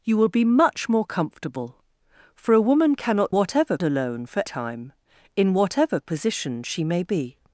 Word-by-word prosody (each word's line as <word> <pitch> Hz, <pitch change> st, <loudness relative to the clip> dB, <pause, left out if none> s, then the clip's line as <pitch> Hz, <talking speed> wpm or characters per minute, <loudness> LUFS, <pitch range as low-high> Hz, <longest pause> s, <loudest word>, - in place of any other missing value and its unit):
You 225 Hz, -2 st, +1 dB
will 220 Hz, 0 st, +4 dB
be 235 Hz, +1 st, +2 dB
much 285 Hz, +8 st, +3 dB
more 225 Hz, -2 st, +2 dB
comfortable, 130 Hz, -8 st, -7 dB, 0.5 s
for 230 Hz, -, +1 dB
a 220 Hz, -, +7 dB
woman 285 Hz, +5 st, +4 dB
cannot 205 Hz, -6 st, 0 dB
whatever 235 Hz, +11 st, +1 dB
alone 130 Hz, -6 st, -2 dB
for 200 Hz, +10 st, -3 dB
time, 120 Hz, +1 st, -9 dB, 0.4 s
in 195 Hz, -1 st, +3 dB
whatever 235 Hz, +11 st, +1 dB
position 150 Hz, -, -4 dB
she 165 Hz, -, -4 dB
may 175 Hz, +3 st, -1 dB
be." 150 Hz, -, -5 dB
195 Hz, 160 wpm, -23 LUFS, 135-230 Hz, 0.5 s, a